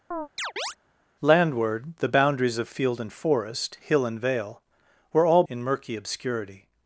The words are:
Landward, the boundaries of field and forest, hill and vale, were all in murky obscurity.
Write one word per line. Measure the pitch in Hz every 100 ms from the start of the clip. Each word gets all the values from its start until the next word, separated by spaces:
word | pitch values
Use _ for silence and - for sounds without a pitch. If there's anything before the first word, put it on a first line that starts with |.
| _ 330 294 - - - - - _ _ _ _
Landward, | 143 165 165 120 113 110 147 -
the | 123
boundaries | 135 139 139 127 113
of | 113
field | - 127 120
and | 110
forest, | - 165 135 104 123 - -
hill | - 151
and | 123 113
vale, | 123 127 104 120 _ _ _ _ _
were | 156 170
all | 175 170
in | 120
murky | 123 135 - 107
obscurity. | 101 - 127 117 98 98 _ _